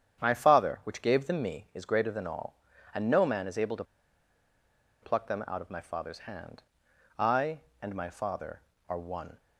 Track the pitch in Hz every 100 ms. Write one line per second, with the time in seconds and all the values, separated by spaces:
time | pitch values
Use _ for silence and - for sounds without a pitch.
0 | _ _ 120 120 151 143 92 - - -
1 | 117 135 139 175 104 73 - 95 - 110
2 | 110 104 90 78 - _ _ - - 101
3 | 107 160 175 107 95 107 107 113 - _
4 | _ _ _ _ _ _ _ _ _ _
5 | - 110 - 101 - 92 87 87 - 85
6 | 82 82 - 92 78 - _ _ _ _
7 | _ - 110 127 151 156 _ _ 104 98
8 | 87 - 104 85 78 80 _ _ _ 87
9 | 85 90 85 - _